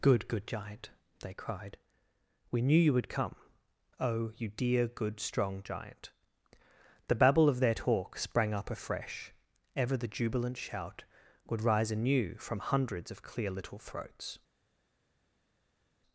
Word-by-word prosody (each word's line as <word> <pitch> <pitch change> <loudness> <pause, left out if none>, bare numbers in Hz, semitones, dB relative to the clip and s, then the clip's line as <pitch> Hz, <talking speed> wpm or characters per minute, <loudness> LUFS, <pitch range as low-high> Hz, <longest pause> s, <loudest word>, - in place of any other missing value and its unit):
"Good, 130 -6 +6
good 110 -2 -3
giant!" 105 -1 -7 0.3
they - - -9
cried. - - -8 0.7
"We 120 -1 +1
knew 145 +5 +7
you 165 -3 +8
would 125 -1 +2
come! - - -2 0.6
Oh 115 -2 0
you 115 - -3
dear, 120 +3 +2
good, 110 -2 -4
strong 95 -2 -1
giant!" 100 - -9 1.0
The - - +5
babble 145 +6 +8
of 125 -3 -1
their 120 -3 +5
talk - - 0
sprang 110 -3 +1
up 100 0 -4
afresh, - - -6 0.4
ever 130 0 +2
the 120 -1 -3
jubilant 120 +3 -1
shout - - -7 0.4
would 115 -2 -2
rise 110 -1 +4
anew 115 -1 +2
from 110 -4 -5
hundreds 110 -5 -1
of - - -11
clear 100 - -3
little 95 -1 -8
throats. - - -9
115 Hz, 140 wpm, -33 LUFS, 105-125 Hz, 1.0 s, you